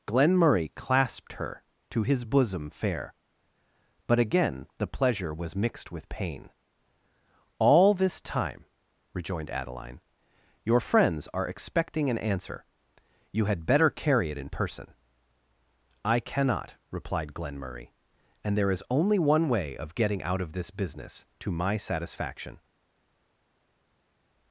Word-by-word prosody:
Glenmurray 140 - +5
clasped 130 -1 +1
her - - -7 0.3
to 115 - +1
his 125 0 +1
bosom; 110 - +1
fair - - -4 1.0
but 120 0 +5
again 120 - +2
the - - -1
pleasure 105 - 0
was 85 +2 -7
mixed 115 +4 -3
with - - -10
pain." - - -7 1.1
All 195 +4 +8
this 190 -1 +1
time," - - -4 0.5
rejoined 85 -4 -5
Adeline," 60 -1 -7 0.6
your 115 +3 +5
friends 100 - +3
are - - -1
expecting 160 -3 -1
an 115 -2 +1
answer; 100 -4 -3 0.7
you 110 0 +1
had 90 -7 -2
better 150 +3 +6
carry 125 - +1
it 75 - -6
in 70 0 -8
person."" - - -5 1.1
I 115 +2 +3
cannot," 135 -2 -1 0.2
replied 75 -2 -5
Glenmurray," 65 -4 -8 0.5
and 105 0 0
there 100 -1 +3
is 95 0 -1
only 180 +11 +3
one 155 0 +4
way 90 - -1
of 80 +2 -10
getting 105 -4 +1
out 90 +1 -1
of 80 -4 -5
this 90 +1 -4
business 95 -5 -6 0.2
to - - -4
my 90 +5 0
satisfaction.". - - -5
105 Hz, 125 wpm, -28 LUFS, 85-135 Hz, 1.1 s, All